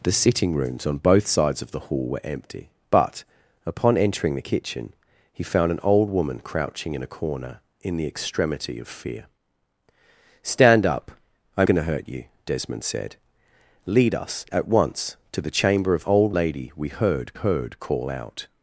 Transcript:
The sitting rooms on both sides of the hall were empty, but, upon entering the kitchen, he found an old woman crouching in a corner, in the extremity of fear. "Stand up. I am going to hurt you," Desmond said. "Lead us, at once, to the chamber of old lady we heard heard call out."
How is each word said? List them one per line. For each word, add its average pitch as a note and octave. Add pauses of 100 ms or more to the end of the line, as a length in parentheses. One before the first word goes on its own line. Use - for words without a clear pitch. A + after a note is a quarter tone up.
The F#2
sitting F#2
rooms B1+
on D2
both F#2
sides D2
of B1
the -
hall C2
were C2
empty, - (180)
but, - (440)
upon A#2
entering F#2+
the C2+
kitchen, - (400)
he -
found E2+
an -
old G#2
woman D#2
crouching -
in C2
a -
corner, C2 (220)
in F2+
the D#2
extremity C#2+
of A#1
fear. - (1120)
"Stand A#2
up. D2+ (460)
I F#2+
am F#2
going F#2
to D#2+
hurt -
you," B1 (200)
Desmond B1+
said. G1+ (720)
"Lead A2+
us, -
at -
once, G2 (160)
to -
the D2+
chamber G2
of D#2+
old G#2
lady D2+
we D2
heard D2
heard D2
call C2
out." B1 (160)